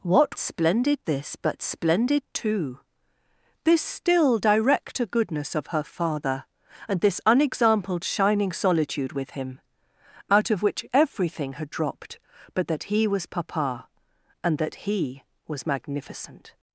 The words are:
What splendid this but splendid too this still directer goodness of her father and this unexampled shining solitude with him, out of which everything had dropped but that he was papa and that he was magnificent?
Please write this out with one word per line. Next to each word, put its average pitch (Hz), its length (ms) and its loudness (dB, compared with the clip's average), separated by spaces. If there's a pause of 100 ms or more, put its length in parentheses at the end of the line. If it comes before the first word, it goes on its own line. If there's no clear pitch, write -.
What 190 360 4
splendid 233 640 0
this 143 320 -4
but - 260 -4
splendid 233 600 0 (120)
too 185 460 -4 (840)
this 330 180 4
still 311 560 2
directer 220 680 2
goodness 170 500 -2
of 151 120 -2
her 151 160 -2
father 147 640 -4 (420)
and 190 140 -2
this 202 240 2
unexampled 220 800 2
shining 202 480 0
solitude 156 600 0
with 135 180 -6
him, 131 280 -8 (680)
out 202 200 4
of 190 120 0
which 208 320 0
everything 175 600 0
had 147 180 -8
dropped - 500 -6 (340)
but 180 140 -2
that 156 160 -4
he 214 240 0
was 196 180 -2
papa 139 600 -6 (560)
and 160 140 0
that - 180 -4 (100)
he 151 380 -2 (240)
was 147 180 -8
magnificent? - 880 -8 (200)